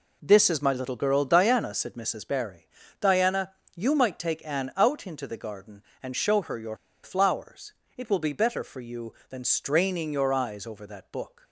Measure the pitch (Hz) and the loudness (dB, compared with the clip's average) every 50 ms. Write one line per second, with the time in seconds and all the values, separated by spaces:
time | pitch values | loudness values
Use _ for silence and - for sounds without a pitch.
0 | _ _ _ _ 151 143 202 208 - - 170 135 143 135 135 127 131 131 127 113 | _ _ _ _ 6 6 6 8 8 4 0 2 2 0 0 0 -2 -4 -4 -2
1 | 139 135 139 143 143 127 165 175 196 220 254 - 135 120 - - - 123 - 120 | 0 2 2 2 4 6 6 6 6 6 2 2 0 -2 -6 -6 -8 -8 -8 -8
2 | 113 - - 107 - - 139 135 120 101 92 87 _ _ _ - - - _ _ | -8 -8 -8 -8 -4 -4 -2 -2 -2 -4 -8 -16 _ _ _ -20 -20 -20 _ _
3 | - 196 185 185 185 185 190 196 190 185 _ _ _ _ _ 170 180 262 311 294 | 2 2 4 4 4 2 2 0 -4 -6 _ _ _ _ _ -2 0 0 4 4
4 | 254 208 - - - 170 165 160 - 156 143 139 131 131 - 190 202 247 302 294 | 2 2 0 -4 -4 -4 -4 -4 -4 -4 -4 -4 -4 -4 2 4 4 4 4 -2
5 | - 190 160 - 143 113 117 104 - 107 104 98 92 113 104 101 _ _ _ _ | -10 -12 -8 -8 -8 -8 -8 -8 -6 -8 -8 -8 -12 -16 -20 -20 _ _ _ _
6 | - 131 127 - - - 214 208 - - 131 113 110 110 110 - _ _ _ _ | -10 -8 -6 -2 0 2 2 2 0 -2 -8 -6 -6 -8 -8 -10 _ _ _ _
7 | - - - 185 196 190 151 101 82 - - - - - _ _ _ _ _ - | -20 -6 0 2 4 4 2 0 -6 -14 -18 -20 -20 -20 _ _ _ _ _ -12
8 | 247 - 208 170 147 151 143 - 214 240 - 139 117 - - 131 123 117 120 120 | -2 -2 -2 0 0 -2 0 0 0 0 0 -4 -8 -6 -10 -12 -10 -8 -8 -8
9 | 117 117 _ - - _ - 127 123 - - - - - 143 165 190 190 185 175 | -8 -10 _ -16 -18 _ -12 -6 -2 -2 -2 -2 -2 0 2 2 2 2 -2 -4
10 | 160 156 147 139 135 135 135 135 127 113 107 104 - 117 107 98 104 95 104 98 | -4 -4 -2 0 0 0 0 0 -2 -4 -6 -10 -10 -12 -10 -12 -12 -12 -12 -14
11 | - _ - 131 113 - _ _ _ _ | -14 _ -8 -8 -8 -8 _ _ _ _